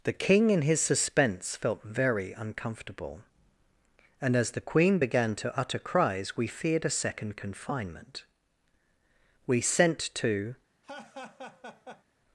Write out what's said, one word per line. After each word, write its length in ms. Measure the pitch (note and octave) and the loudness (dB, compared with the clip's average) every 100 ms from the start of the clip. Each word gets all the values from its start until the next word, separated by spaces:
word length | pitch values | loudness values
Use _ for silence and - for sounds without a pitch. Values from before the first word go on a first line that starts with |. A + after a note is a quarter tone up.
"'The 100 | - | -4
king 360 | - - G3+ A3+ | -4 6 6 6
in 140 | F#3+ | 4
his 180 | C#3+ D#3 | 2 2
suspense 720 | - C#3+ - - C3 F2+ - | 2 0 2 2 2 0 -8
felt 280 | - B2+ G2+ | -4 -4 -4
very 500 | G#2+ A2 C3 G#2+ F#2+ | -6 0 0 0 -4
uncomfortable, 880 | G#2 A2 G#2 A#2 A2 - G2 D2+ D#2 - _ _ _ _ _ _ _ _ _ | -8 -10 -6 -8 -8 -14 -12 -12 -12 -18 _ _ _ _ _ _ _ _ _
and 160 | C3+ | 2
as 160 | B2 A2+ | 2 2
the 100 | - | -4
queen 380 | - D#3 F3+ F#3+ | 0 4 4 4
began 380 | B2+ B2 A2+ | 4 2 2
to 220 | G#2 B2 - | -2 -4 -4
utter 200 | B2+ - | -4 -6
cries 580 | - F#3 C#3+ G2 G2 - | 0 2 2 0 -6 -4
we 100 | A2+ | -4
feared 380 | - E3 D#3+ | -2 0 0
a 60 | D#3 | 0
second 440 | - G#2+ - G#2+ G#2 | -2 -4 -4 -8 -8
confinement. 880 | G2+ F#2 - C#3 F#2+ D#2+ - - - _ _ _ _ _ _ _ _ _ _ _ - | -10 -10 -6 -6 -6 -10 -16 -20 -20 _ _ _ _ _ _ _ _ _ _ _ 0
We 140 | B2 | 0
sent 500 | - - F3 D#3 - | 2 4 4 4 -6
to 420 | - A#2 G2+ G#2+ B2+ _ _ - C#4 - C#4 B3+ _ B3 - A#3+ - C4 - _ _ _ | -2 0 0 -2 -10 _ _ -16 -16 -14 -16 -16 _ -18 -16 -18 -18 -20 -20 _ _ _